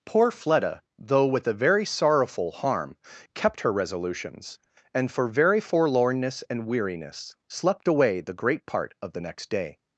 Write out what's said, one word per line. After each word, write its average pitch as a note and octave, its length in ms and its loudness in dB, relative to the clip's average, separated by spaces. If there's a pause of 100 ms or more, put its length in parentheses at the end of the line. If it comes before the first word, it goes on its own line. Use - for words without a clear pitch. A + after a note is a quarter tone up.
Poor A#3 260 4
Fleda, G#2+ 500 0 (160)
though C#3 300 4
with C3 200 0
a A2+ 60 0
very F3 320 2
sorrowful C3 640 0
harm, E2+ 440 -4 (380)
kept - 280 -2
her A#2 120 2
resolutions, F2+ 840 -4 (360)
and C3 180 0
for B2+ 160 0
very D#3+ 320 2
forlornness C3 920 0
and A#2+ 160 -4
weariness F#2 680 -4 (120)
slept - 400 -2
away C3 340 4
the F#2 120 -10
great A#2+ 320 -2
part - 360 -6
of F2+ 120 -10
the F2 80 -8
next E2+ 300 -12
day. F2 300 -4 (180)